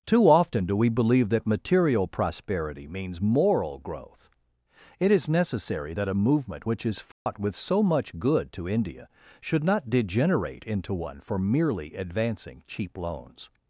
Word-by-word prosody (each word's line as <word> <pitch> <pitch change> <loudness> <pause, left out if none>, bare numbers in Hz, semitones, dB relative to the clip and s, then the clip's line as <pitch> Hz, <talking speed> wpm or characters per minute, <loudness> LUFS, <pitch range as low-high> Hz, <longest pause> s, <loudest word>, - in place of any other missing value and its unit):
Too 225 -2 +7
often 155 - +5
do 100 - -1
we 115 +3 +4
believe 120 0 +3
that 115 +1 0
material 115 - +2
prosperity 75 -2 -4
means 90 +1 -8
moral 115 - +2
growth. - - -13 0.7
It 190 +3 +3
is 185 -7 +4
necessary 125 - -1
that 100 +3 -3
a 95 - -2
movement 125 +3 0
which 115 +1 -3
is 110 -5 -2
fraught 110 - -9
with 100 -2 -3
so 185 - +1
much 155 - 0
good - - +1
to 85 - -7
India 110 +2 -3 0.3
should 160 -2 -1
not 190 - +1
degenerate 125 - +1
into 100 -4 -4
one 80 -7 -7
for 100 - -5
merely 100 - 0
advancing 105 +5 -5
cheap 90 - -8
loans. 85 -3 -9
110 Hz, 160 wpm, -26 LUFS, 95-150 Hz, 0.7 s, Too